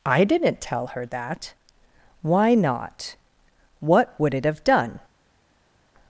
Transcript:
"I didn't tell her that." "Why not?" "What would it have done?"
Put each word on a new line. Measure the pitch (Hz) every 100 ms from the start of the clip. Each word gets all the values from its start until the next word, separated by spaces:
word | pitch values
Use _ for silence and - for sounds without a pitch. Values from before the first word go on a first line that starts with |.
"I | - 131
didn't | 202 339 254 127
tell | - 123 127
her | 127
that." | 120 123 120 165 - _ _ _ _ _ _ _
"Why | 156 180 220
not?" | 240 156 117 110 - - - _ _ _ _ _ _
"What | 147 185 247 -
would | 151
it | 131
have | 147 156
done?" | - 247 117 98 _ _ _ _ _ _ _ _ _ _